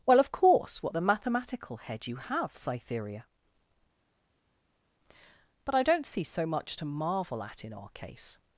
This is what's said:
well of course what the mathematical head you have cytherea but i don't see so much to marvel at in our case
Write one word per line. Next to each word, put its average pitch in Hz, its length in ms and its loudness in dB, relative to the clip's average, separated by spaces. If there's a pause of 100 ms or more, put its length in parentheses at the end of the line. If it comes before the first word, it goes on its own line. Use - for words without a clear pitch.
well 254 140 8
of 269 120 2
course - 500 6
what - 120 -4
the 165 100 0
mathematical 233 760 -2
head - 300 -10
you 120 80 -6
have 254 420 -6
cytherea 110 680 -4 (2500)
but 269 100 -2
i 262 80 4
don't 311 240 2
see - 180 -2
so 165 220 0
much 156 300 -4
to - 80 -8
marvel 151 580 -4
at - 220 -12
in 110 80 -12
our 98 180 -14
case - 480 -10 (200)